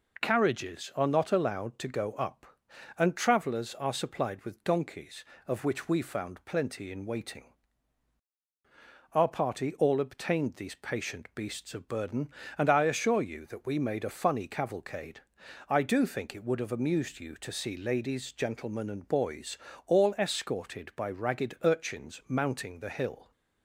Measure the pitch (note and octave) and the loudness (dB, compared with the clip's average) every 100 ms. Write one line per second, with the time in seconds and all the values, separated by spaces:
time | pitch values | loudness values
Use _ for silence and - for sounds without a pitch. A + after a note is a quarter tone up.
0 | _ - - A#3 G3 A#2+ F#2 E2+ - - | _ -6 2 6 6 4 -6 -10 -8 2
1 | C#3 D3+ D#3+ F#3+ C3+ G2 A2 - C3 A#2 | 4 4 4 4 4 0 -6 -6 -4 -2
2 | G#2+ - A#2+ _ - _ _ - - - | -2 -2 -4 _ -20 _ _ -20 -18 2
3 | E3+ F3 - A#3+ C#3+ A#2 A#2 - C#3 B2+ | 2 4 4 4 4 -2 -4 -2 -2 -2
4 | - - A#2+ G2 A#2 - - E3+ D#3 - | -6 -2 -2 -2 -10 -4 2 2 0 -8
5 | C#2+ - - - - A#2+ C#3+ C3 - E3 | -14 -18 -18 -18 -6 0 0 -2 0 0
6 | - G#2+ F2+ F#2 - E3+ C#3 - F#2+ F#2+ | 0 -6 -6 -10 -2 -2 -2 -4 -8 -8
7 | G2+ A#2 - - - _ _ _ _ _ | -4 -4 -6 -14 -20 _ _ _ _ _
8 | _ _ _ _ _ _ _ - - - | _ _ _ _ _ _ _ -20 -20 -20
9 | _ D#3 E3 - C#3 - C3 - D3 C3+ | _ 4 4 4 0 0 -4 4 4 4
10 | C3+ - - E3 C3+ - F#2+ - - A#2+ | 0 -4 0 2 2 -2 -12 -10 -6 -4
11 | - F#2+ - - G#2 - - G#2+ - A2+ | -4 -10 -12 -8 -8 -8 -10 -12 -6 -4
12 | G2+ A#2+ D3 - - - C#3+ C#3+ D#3 - | -2 -4 -4 -8 -12 2 6 6 6 2
13 | A3+ A#3 G2+ D#2 D#2 - - D3 B2 G#2+ | 2 2 0 -8 -10 -10 -4 0 0 -2
14 | G#2 - F3 C3 F2+ - C3 F#2 - F#2 | -4 0 0 2 -4 -4 -4 -6 -8 -10
15 | D#2 - _ _ - - - C#3+ C3+ C4 | -10 -16 _ _ -20 -20 2 2 4 4
16 | A#3 - F2 - A#2 B2 A2+ A#2 C#3 E3+ | 4 0 -6 -6 -2 -2 0 0 2 2
17 | B2 - E2 D2+ - - A#2+ F2+ G#2+ B2 | 0 -6 -12 -10 -8 -6 -6 -4 0 0
18 | A#2+ C3 - - A#2 A2+ A#2 A2 G#2+ G2+ | 0 -4 -6 -4 -4 -2 -6 -4 -4 -6
19 | F#2 C#3+ G2+ D2+ - - - - - F#3 | 0 0 0 -4 -12 -14 -16 -20 4 6
20 | G3+ G3+ F#3+ - - G2+ - - E2 - | 6 2 -2 -2 -2 -4 -4 -10 -10 -4
21 | G#2 F#2+ A#2 B2+ B2+ - E3 D#3+ - D#2+ | -4 0 -2 0 -2 2 2 2 -2 -10
22 | C#2+ - - C3 C#3 B2+ G2 F2 G2 - | -12 -16 -4 0 0 -2 -8 -8 -8 -2
23 | A#2+ - - _ _ _ | -4 -4 -18 _ _ _